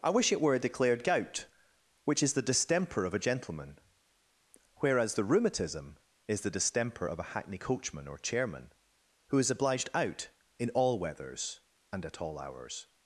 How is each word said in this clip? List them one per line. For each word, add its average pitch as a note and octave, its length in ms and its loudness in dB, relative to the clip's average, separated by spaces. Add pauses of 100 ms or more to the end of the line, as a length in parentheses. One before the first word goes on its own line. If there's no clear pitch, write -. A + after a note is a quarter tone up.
I D3+ 60 2
wish A3+ 220 4
it F3 100 2
were D3 140 6
a B2 40 2
declared A#2+ 440 2
gout, C#3+ 440 0 (580)
which D3 180 2
is C#3 100 2
the C#3 80 2
distemper C3 640 2
of F2+ 80 0
a G2+ 80 0
gentleman; D#2+ 580 -4 (960)
whereas B2 360 2
the A2 100 2
rheumatism F2 760 0 (280)
is G#2 140 0
the G#2 80 0
distemper A#2 560 0
of E2 160 -2
a E2+ 160 -8
hackney G2 240 -6
coachman D#2 500 -4
or C#2+ 120 -10
chairman, G2 540 -4 (560)
who C#3 100 4
is B2+ 100 4
obliged C3 460 0
out C#3 340 -2 (300)
in A#2+ 160 0
all B2+ 240 4
weathers D2 600 -6 (300)
and F#2+ 140 -6
at D#2 160 -10
all D#2 180 -6
hours. B1+ 500 -12 (180)